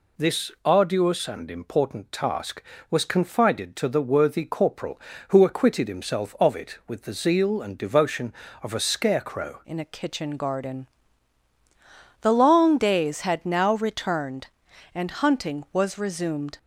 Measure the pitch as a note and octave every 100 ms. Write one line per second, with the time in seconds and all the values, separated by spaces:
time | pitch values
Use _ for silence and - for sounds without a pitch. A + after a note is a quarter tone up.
0 | _ - D#3 - - - - F#3 F#3 F#3
1 | F3 F3 - F#2 E2 F2 F2 D#3 C3+ G#2
2 | F#2+ - C3+ - - - - - _ D#3+
3 | - F#3 F3 - A3+ A2+ F#2 - C3+ D3
4 | B2+ C#3+ D3+ D#3 D3 - G3+ - D#2+ -
5 | - - - G3 F#3 - B3 - G#2+ F2+
6 | - A2+ G#2 - D#3+ F#2 - - - A2+
7 | - G#2 F3 F3+ G3 G#3+ G#2+ F#2 G2+ C#3+
8 | D3+ - A#2+ - - - A2+ A2 - -
9 | A3 D#3+ - - D2 - - D#3+ D#3 -
10 | F3 - D3+ D3 C#3 C3+ C3 C3 C3 _
11 | _ _ _ _ _ _ _ _ _ -
12 | - _ A3 A#3 C4+ E4 E4 D4 G#3 F#3
13 | D3+ D3+ F#3+ E3+ F3+ E3+ G3 A3 A3 -
14 | - E3 C#3 C3 - _ _ - - F3
15 | F3+ - D4 C4 E3+ D3 D3 F#3 G3 G3
16 | G3+ E3 E3+ D3+ D3 -